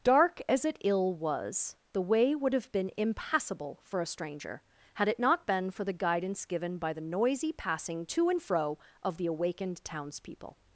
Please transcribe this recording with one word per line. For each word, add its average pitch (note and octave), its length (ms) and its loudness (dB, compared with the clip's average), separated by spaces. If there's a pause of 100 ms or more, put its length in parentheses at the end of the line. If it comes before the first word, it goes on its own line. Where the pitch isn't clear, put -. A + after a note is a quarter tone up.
Dark C#4+ 460 6
as B3+ 160 4
it D#4 160 0
ill F#3+ 320 4
was, D3+ 640 -4 (180)
the G3 80 0
way A3+ 320 4
would C4+ 200 0
have B3+ 180 -2
been F#3+ 260 0
impassable G#3+ 840 -2
for F#3 180 -4
a E3+ 60 0
stranger, D3 560 -8 (320)
had G#3 120 2
it G#3+ 120 0
not C4 260 2
been F#3+ 240 0
for G3+ 140 -8
the F#3+ 100 -2
guidance F3 520 -2
given F3 320 -4
by D#3+ 140 -2
the D#3 100 -6
noisy A#3+ 500 0
passing E3+ 560 -4
to E4+ 200 0
and F4+ 140 2
fro D#3 380 0 (240)
of F3 140 -2
the F3 100 -2
awakened F3 560 -2
townspeople. - 760 -10 (180)